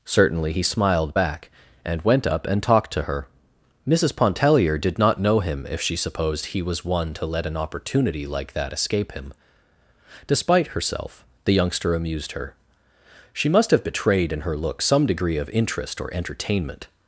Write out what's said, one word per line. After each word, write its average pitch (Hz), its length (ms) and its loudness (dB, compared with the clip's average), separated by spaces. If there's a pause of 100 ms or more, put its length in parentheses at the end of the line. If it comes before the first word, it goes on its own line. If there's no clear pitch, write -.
Certainly 80 480 2
he 90 100 0
smiled 87 520 2
back, 78 380 -2 (340)
and 82 200 -4
went 127 220 4
up 80 200 -2
and 101 160 0
talked 110 300 2
to 87 100 -2
her. 71 240 -4 (580)
Missus 156 280 2
Pontellier 107 640 4
did 85 220 -2
not 107 220 4
know 104 200 2
him 73 280 -4
if 80 120 -6
she 85 160 -4
supposed 78 500 -4
he 92 160 -4
was 85 220 -4
one 85 300 -2
to - 120 -6
let 80 200 -4
an 80 100 -4
opportunity 78 680 -2
like 69 260 -8
that 71 200 -4
escape - 400 -2
him. 69 200 -12 (920)
Despite 175 420 2
herself, - 560 -8 (200)
the 101 100 4
youngster 90 400 2
amused 80 380 -4
her. 69 220 -10 (760)
She - 160 -2
must 208 220 4
have 139 140 4
betrayed 90 480 2
in 76 100 -4
her 80 140 -2
look 76 260 -4
some 143 240 4
degree 85 300 0
of 73 140 -4
interest 110 500 -2
or - 120 -6
entertainment. 90 760 -4 (200)